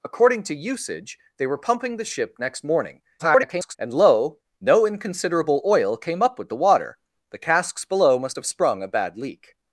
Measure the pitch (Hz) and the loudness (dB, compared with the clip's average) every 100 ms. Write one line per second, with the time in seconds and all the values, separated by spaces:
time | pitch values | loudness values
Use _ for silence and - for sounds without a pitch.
0 | - - 240 240 185 147 190 269 - 80 | -14 2 4 4 -6 -8 -8 -8 -8 -10
1 | 190 - _ _ 131 139 - 240 254 226 | -12 -20 _ _ -4 -4 -2 -2 -2 -8
2 | 214 - 110 _ 123 - 143 165 117 - | -10 -6 -6 _ -10 -8 -2 -2 -2 -12
3 | _ _ 165 - - 175 - - 120 131 | _ _ 4 4 2 -6 -8 -10 -6 4
4 | 196 110 143 - _ _ 101 196 214 208 | 6 6 0 -6 _ _ 4 4 4 -2
5 | 208 180 180 165 156 143 196 202 98 113 | -8 -6 -2 0 0 0 2 2 2 -2
6 | - 170 247 - 95 117 185 147 64 - | -6 -2 -2 -2 -10 0 4 4 2 -14
7 | _ _ _ - - 165 175 - - 190 | _ _ _ -10 0 0 0 -12 -4 2
8 | 160 127 131 - - - 160 101 95 110 | 4 4 -2 -8 -10 -2 -2 0 -4 -4
9 | 90 92 131 - _ _ _ | -4 -6 -12 -12 _ _ _